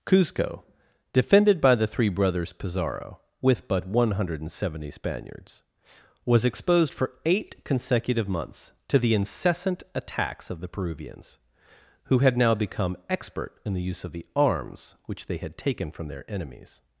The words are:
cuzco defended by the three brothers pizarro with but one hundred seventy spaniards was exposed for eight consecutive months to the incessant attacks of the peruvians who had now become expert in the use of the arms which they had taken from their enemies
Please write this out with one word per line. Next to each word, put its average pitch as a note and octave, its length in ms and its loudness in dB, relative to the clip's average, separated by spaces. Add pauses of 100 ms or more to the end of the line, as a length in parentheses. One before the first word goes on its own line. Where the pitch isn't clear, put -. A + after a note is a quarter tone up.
cuzco - 580 2 (500)
defended G3 480 6
by C3 140 6
the A2 100 2
three G#2+ 240 0
brothers F2+ 440 0
pizarro D#2 680 -6 (200)
with C3 280 2
but F#2 200 0
one A2+ 240 2
hundred E2 400 -2
seventy D#2 380 -6
spaniards A1+ 720 -10 (640)
was A#2+ 180 4
exposed E3 480 2
for - 320 -4
eight - 400 -2
consecutive A#2 640 0
months E2 440 -6 (160)
to C#3+ 100 2
the A2+ 160 4
incessant E3+ 680 0 (100)
attacks - 560 -6
of E2+ 100 -6
the E2 80 -8
peruvians D2+ 680 -8 (680)
who B2+ 140 2
had B2+ 160 4
now A#2+ 200 4
become G2 420 -2 (120)
expert - 540 -6
in G2+ 100 -2
the F#2 80 -2
use F2+ 220 -4
of F2 80 -8
the E2 140 -10 (100)
arms D#2+ 600 -2 (100)
which - 220 -8
they F2+ 100 -4
had D#2+ 180 -8
taken G2 360 -4
from D#2+ 160 -8
their C#2+ 220 -10
enemies C#2 520 -10 (200)